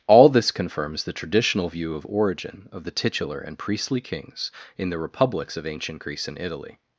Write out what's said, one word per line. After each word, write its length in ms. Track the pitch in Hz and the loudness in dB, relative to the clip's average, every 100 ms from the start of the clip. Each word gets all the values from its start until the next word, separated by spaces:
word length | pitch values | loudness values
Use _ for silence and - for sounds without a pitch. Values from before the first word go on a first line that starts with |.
| - | 10
All 200 | 110 143 | 10 10
this 220 | 131 - | 8 2
confirms 520 | - 90 - 73 78 | -4 -6 -4 -6 -6
the 100 | - | -8
traditional 560 | - 80 101 117 104 87 | -8 0 2 2 0 -2
view 260 | 82 80 | -4 -6
of 100 | 78 | -6
origin 640 | - 104 104 82 - - 92 | -4 0 0 -2 -10 -14 -16
of 120 | 92 | -12
the 80 | 82 | -8
titular 480 | - 117 - 73 71 | -4 -2 -2 -6 -6
and 180 | 71 76 | -10 -10
priestly 440 | - 104 - 127 | -4 -4 -2 -4
kings 520 | - 82 - - - - - - | -4 -10 -10 -10 -10 -10 -18 -6
in 120 | 92 | -4
the 80 | 82 | -4
republics 580 | 80 - 131 92 76 - | -6 0 0 2 -6 -8
of 100 | 78 | -8
ancient 320 | 76 - 78 | -8 -10 -10
Greece 280 | 76 73 - | -10 -8 -10
and 120 | 73 | -8
Italy. 400 | 90 76 - - _ | -8 -8 -12 -18 _